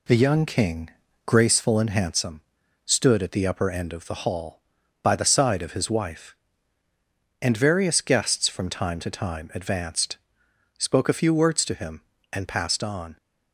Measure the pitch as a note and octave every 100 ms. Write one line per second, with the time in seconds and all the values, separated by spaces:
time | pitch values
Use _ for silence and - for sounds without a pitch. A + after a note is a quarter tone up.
0 | - A#2+ C3+ D3+ D#3 - F#2+ E2 D#2+ _
1 | _ _ - A#2 A2+ - - A2 A2 G#2
2 | E2+ - F#2 D#2 _ _ _ _ - -
3 | C#3 G#2+ F2+ G#2 F#2 F2+ F#2+ F2+ E2+ E2+
4 | - - A#2 F2 D#2+ - _ _ _ _
5 | - G2+ G2+ - C3+ F#2+ E2 G2 F2 A2
6 | F2+ D#2+ - _ _ _ _ _ _ _
7 | _ _ _ _ B2+ G#2+ C#3+ F3+ F#3 -
8 | - B2 - - - - F2+ - F#2 E2+
9 | G#2 - F#2 E2 - - F#2 F#2+ E2 -
10 | - - _ _ _ _ _ _ - C3
11 | - C#3 E3 D#3+ E3 D#3+ - G2+ D#2+ D#2
12 | _ _ _ G2 F#2 G2+ F2 - G#2+ G2
13 | E2 D#2 _ _ _